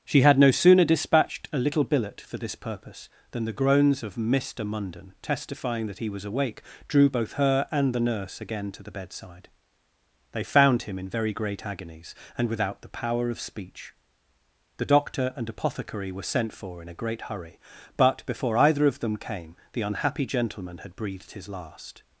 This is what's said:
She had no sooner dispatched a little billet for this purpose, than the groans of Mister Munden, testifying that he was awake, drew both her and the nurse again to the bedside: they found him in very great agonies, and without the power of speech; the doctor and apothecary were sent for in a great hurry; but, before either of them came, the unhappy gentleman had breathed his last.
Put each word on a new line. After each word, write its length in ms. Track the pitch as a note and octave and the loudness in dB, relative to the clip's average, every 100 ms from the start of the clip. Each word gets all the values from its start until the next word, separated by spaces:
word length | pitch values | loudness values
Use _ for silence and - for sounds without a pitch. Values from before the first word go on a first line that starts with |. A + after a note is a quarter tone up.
She 160 | - C#3+ | 4 6
had 180 | C#3 C3+ | 6 8
no 120 | C#3 | 6
sooner 320 | - F3+ F#3 | 8 8 8
dispatched 640 | D#3+ D#3+ - D#3+ - - - | 6 2 4 2 2 -6 -6
a 60 | C#3+ | -2
little 240 | C3+ D#3 | 0 0
billet 380 | C#3 C#3 G#2 - | 2 0 -2 -8
for 160 | - A#2 | -12 -8
this 180 | A2+ | -8
purpose, 520 | - A#2 G2+ - - - _ _ | -8 -8 -10 -12 -18 -20 _ _
than 140 | A#2 | -4
the 80 | A2+ | -4
groans 500 | G#2+ C3+ C#3 C#3+ C#3 | 0 4 6 4 2
of 140 | G#2+ A#2 | -4 -4
Mister 480 | A2+ C3 - - | 0 0 0 -6
Munden, 480 | G#2 G#2+ G2 F2+ F2 - | -4 -4 -6 -8 -18 -14
testifying 680 | - C#3+ - C#3 B2+ A#2 A2 | -6 -6 -4 -6 -4 -4 -4
that 120 | F#2+ | -4
he 100 | A2 | -6
was 160 | G2+ | -4
awake, 360 | G2+ A#2 C3+ - - - - | -6 -4 -4 -6 -20 -20 0
drew 220 | C#3+ C#3+ | 4 6
both 240 | B2+ A2+ | 4 -2
her 340 | - C#3 C3+ - | 0 2 2 0
and 220 | D3+ C#3 | 0 0
the 60 | A#2+ | 2
nurse 420 | A#2+ A2 F#2+ - | 0 -2 -6 -10
again 300 | G#2 G#2+ G2+ | -8 -6 -6
to 100 | - | -8
the 80 | A2 | -12
bedside: 560 | G2+ F#2 - F#2 F2 - _ _ _ _ _ _ _ _ | -10 -10 -12 -14 -18 -20 _ _ _ _ _ _ _ _
they 120 | A2+ | -8
found 400 | G#2+ C#3+ C#3 A#2+ | 2 6 6 4
him 140 | - F#2+ | -2 -8
in 100 | F#2+ | -6
very 260 | - A2 | -4 -4
great 320 | G2+ G#2+ G2+ G#2+ | -2 -6 -6 -8
agonies, 480 | F#2+ E2+ D#2+ E2 - - | -10 -12 -14 -18 -20 -12
and 140 | - A#2 | -4 -2
without 320 | G#2+ G2 - | 0 -2 -4
the 80 | - | -14
power 400 | - A#2 A#2+ A#2+ | -8 -4 -2 -2
of 100 | A#2 | -4
speech; 540 | - - F#2 - - _ _ _ _ _ _ _ _ - | -10 -12 -14 -14 -18 _ _ _ _ _ _ _ _ -8
the 80 | |
doctor 480 | B2 C#3+ C#3+ - B2+ | 4 4 4 -4 -4
and 120 | C#3 A#2+ | -4 -8
apothecary 640 | - D3+ - - G#2 G2 | -4 -4 -4 -8 -8 -8
were 120 | F#2 | -8
sent 280 | - B2+ A2+ | -4 -2 -2
for 300 | - F#2+ F2 | -6 -12 -10
in 80 | E2+ | -12
a 60 | |
great 280 | E2+ A2+ A2+ | -8 -6 -6
hurry; 360 | - G#2 E2 - - - - | -8 -10 -10 -18 -20 -20 -16
but, 300 | - C3 - | 4 4 4
before 320 | - A2+ B2 A2+ | -8 -4 0 4
either 300 | D3 C#3+ D3 | 4 6 2
of 140 | A#2+ | 2
them 160 | A2+ G#2+ | -4 -4
came, 380 | - G2 D#2+ E2 _ | -4 -8 -10 -18 _
the 100 | B2 | -6
unhappy 420 | G#2 G2+ D#3 D3 | -4 -2 -2 -2
gentleman 540 | C3 B2+ A#2 - F2+ F2 | -4 -2 -2 -4 -10 -10
had 160 | - | -14
breathed 380 | - G#2+ F#2+ - | -8 -8 -8 -12
his 140 | G2+ F#2+ | -14 -12
last. 540 | F#2+ D#2+ - - - _ _ | -12 -12 -16 -18 -20 _ _